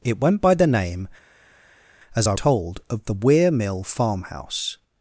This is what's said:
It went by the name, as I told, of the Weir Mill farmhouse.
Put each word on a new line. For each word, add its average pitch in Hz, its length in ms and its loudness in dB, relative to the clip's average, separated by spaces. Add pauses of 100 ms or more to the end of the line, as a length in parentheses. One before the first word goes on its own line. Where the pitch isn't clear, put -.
It 117 180 -4
went 185 220 2
by 185 140 4
the 175 120 4
name, 95 400 0 (1080)
as 113 140 0
I 104 80 0
told, 98 560 0
of 113 160 -8
the 113 80 -4
Weir 143 380 4
Mill 98 320 -2
farmhouse. - 960 -6 (220)